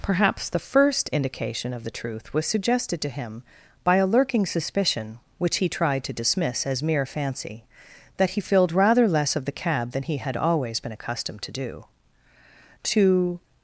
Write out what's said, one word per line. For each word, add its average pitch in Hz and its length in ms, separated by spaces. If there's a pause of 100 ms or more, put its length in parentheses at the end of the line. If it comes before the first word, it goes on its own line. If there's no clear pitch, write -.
Perhaps 196 480
the 170 100
first - 500
indication 127 640
of 113 120
the 113 80
truth - 420
was 156 140
suggested 226 540
to - 80
him 117 340 (400)
by 180 140
a 190 100
lurking 226 380
suspicion 120 760 (180)
which 170 200
he 180 120
tried 139 360
to 131 80
dismiss 123 520
as 135 180
mere 151 220
fancy 135 600 (520)
that 190 140
he 208 100
filled 185 320
rather 220 340
less 151 280
of 131 100
the 139 60
cab 123 400
than 135 120
he 147 160
had 131 200
always 135 440
been 117 120
accustomed - 500
to - 100
do. 113 320 (1000)
To 185 560 (240)